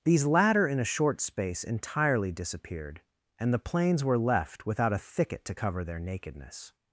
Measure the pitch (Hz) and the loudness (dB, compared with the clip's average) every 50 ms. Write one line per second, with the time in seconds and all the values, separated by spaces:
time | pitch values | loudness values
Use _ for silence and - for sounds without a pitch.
0 | _ 160 170 156 139 147 156 180 202 220 220 208 190 143 139 135 117 - - - | _ 4 4 4 4 4 4 6 6 6 4 4 4 2 2 0 0 -2 0 2
1 | 151 147 127 - - - _ - 98 92 87 - - - 113 107 - - - 151 | 2 2 2 0 -6 -6 _ -4 -2 -2 -4 -6 -4 -4 -4 -4 -6 -6 -2 0
2 | 151 147 131 113 98 92 85 92 87 - - 82 - - 92 80 76 73 78 - | 2 4 4 2 2 -2 -4 -6 -8 -8 -8 -10 -10 -10 -10 -8 -8 -10 -12 -16
3 | _ _ _ _ _ _ _ _ 110 120 120 117 _ - - 170 175 180 180 147 | _ _ _ _ _ _ _ _ 0 0 0 0 _ -2 -2 0 2 2 2 2
4 | 139 135 127 120 113 123 123 92 78 - - - - 107 107 - 120 113 101 98 | 2 2 2 2 2 2 2 2 0 -2 -10 -8 -4 -4 0 2 2 2 0 -2
5 | - - - - 165 - - - _ - 95 - 117 101 87 90 87 80 85 85 | -4 -4 -2 -2 -2 -2 -2 -10 _ -10 -8 -4 -4 -2 -2 -2 -4 -6 -6 -6
6 | 85 92 95 95 - 82 69 71 67 62 - - - - _ _ _ _ | -6 -6 -6 -8 -8 -12 -12 -14 -16 -16 -16 -18 -18 -20 _ _ _ _